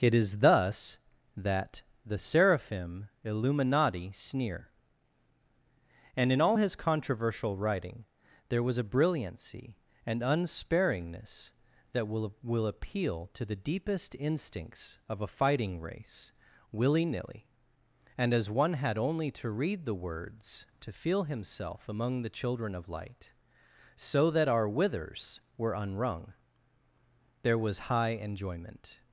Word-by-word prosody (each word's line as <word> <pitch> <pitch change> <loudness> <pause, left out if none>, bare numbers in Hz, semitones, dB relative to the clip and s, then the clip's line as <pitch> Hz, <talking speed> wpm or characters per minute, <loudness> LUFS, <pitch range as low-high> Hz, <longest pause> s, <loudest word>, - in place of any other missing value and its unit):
It 120 -1 +6
is 105 -3 +3
thus 95 +1 +6 0.4
that 95 -1 -2 0.2
"the 105 -3 -4
seraphim 105 - +3
illuminati 130 -3 +2
sneer." 115 -1 -4 1.5
And 125 0 +4
in 130 +3 +5
all 215 +7 +6
his 210 -4 +3
controversial 115 -9 -1
writing 105 +2 -3 0.4
there 120 0 +1
was 125 0 0
a 125 - +1
brilliancy 125 - -1 0.3
and 115 +1 -2
unsparingness 155 - +1 0.4
that 120 -3 -1
will 110 -1 -4
will 115 -2 0
appeal 105 - -4
to 125 - -6
the 105 -2 -5
deepest 180 - -2
instincts 150 +1 -3
of 110 -2 -5
a 105 - -2
fighting 115 - +1
race, 80 - -11 0.4
willy 140 +9 +3
nilly; 165 - -6 0.7
and 120 -1 +2
as 115 -3 +2
one 145 +10 +3
had 135 -6 -1
only 150 +5 0
to 120 - -6
read 160 - -2
the 110 -6 -3
words 90 +5 -4
to - - -12
feel 190 +4 0
himself 110 - -5
among 120 +4 -2
the 110 - -7
children 120 -5 -3
of 90 -1 -9
light, - - -12 0.6
so 155 +4 +4
that 160 -2 +4
our 115 -4 +3
withers 180 - -2 0.2
were 115 -1 -1
unwrung, 105 -1 -4 1.1
there 115 -2 +4
was 110 0 -2
high 115 -2 +3
enjoyment. 100 -5 -8
115 Hz, 125 wpm, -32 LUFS, 105-140 Hz, 1.5 s, It